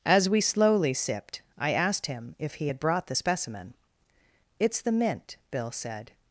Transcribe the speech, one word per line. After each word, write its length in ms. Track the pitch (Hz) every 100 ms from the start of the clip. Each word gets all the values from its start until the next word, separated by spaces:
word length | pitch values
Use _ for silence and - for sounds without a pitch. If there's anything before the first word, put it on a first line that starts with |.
As 220 | - 190 190
we 140 | 214
slowly 540 | - 208 214 214 151
sipped 460 | 127 - 104 - - _ -
I 140 | 143
asked 340 | 135 180 202 -
him 280 | 123 120 -
if 160 | 151
he 140 | - 147
had 120 | 135
brought 280 | 156 175 -
the 100 |
specimen. 580 | 131 - 180 - 104 92 - _ _ _ _ _ _ _ _
"It's 240 | 226 -
the 100 | 240
mint," 460 | 226 233 120 - - _
Bill 200 | 139 117
said. 420 | - 120 107 110 _ _